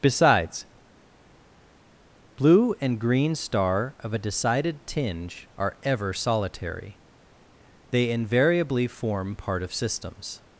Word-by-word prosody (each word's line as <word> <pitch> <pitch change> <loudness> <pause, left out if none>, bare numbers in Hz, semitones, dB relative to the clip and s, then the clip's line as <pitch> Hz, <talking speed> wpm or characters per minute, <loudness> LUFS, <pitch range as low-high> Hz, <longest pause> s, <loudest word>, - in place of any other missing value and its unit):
Besides, 140 -4 +4 1.7
blue 190 - +7
and 130 -4 -1
green 130 +8 +1
star 100 +1 -1
of 115 -1 -9
a - - +1
decided 130 - -1
tinge 90 - -6
are 100 -1 -2
ever 105 -9 -1
solitary; 100 +1 -3 0.9
they 125 -1 +2
invariably 125 +3 +2
form 105 -4 -5
part 95 -2 -4
of 90 - -7
systems. - - -5
115 Hz, 100 wpm, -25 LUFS, 100-140 Hz, 1.7 s, blue